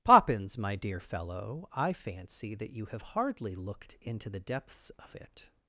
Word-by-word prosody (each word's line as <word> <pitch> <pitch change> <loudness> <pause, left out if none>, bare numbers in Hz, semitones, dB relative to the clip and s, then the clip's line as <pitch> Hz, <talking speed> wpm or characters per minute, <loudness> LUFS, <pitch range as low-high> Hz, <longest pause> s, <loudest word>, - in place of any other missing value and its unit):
Poppins, 125 - +10
my 100 -3 0
dear 95 -2 -3
fellow, 90 - -6
I 185 - +3
fancy 105 - -6
that 110 +1 -7
you 110 -4 -7
have 110 -1 -8
hardly 220 - -1
looked 100 +2 -9
into 110 -2 -6
the 100 -1 -6
depths 125 +8 -4
of - - -19
it." - - -14
105 Hz, 170 wpm, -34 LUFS, 95-125 Hz, -, Poppins